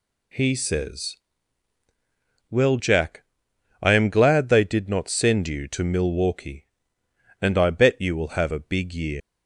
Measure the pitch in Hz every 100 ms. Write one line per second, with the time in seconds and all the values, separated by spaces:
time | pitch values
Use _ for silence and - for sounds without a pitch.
0 | _ _ _ - 131 131 - 76 67 -
1 | - - _ _ _ _ _ _ _ _
2 | _ _ _ _ _ 117 135 131 117 95
3 | 80 - _ _ _ _ _ _ 95 107
4 | 107 107 123 151 127 117 104 110 95 98
5 | - - 117 110 80 73 71 - 87 90
6 | 90 87 92 - 71 71 _ _ _ _
7 | _ _ _ _ 98 92 87 82 127 -
8 | 90 80 78 - 82 78 - 92 90 85
9 | 78 71 _ _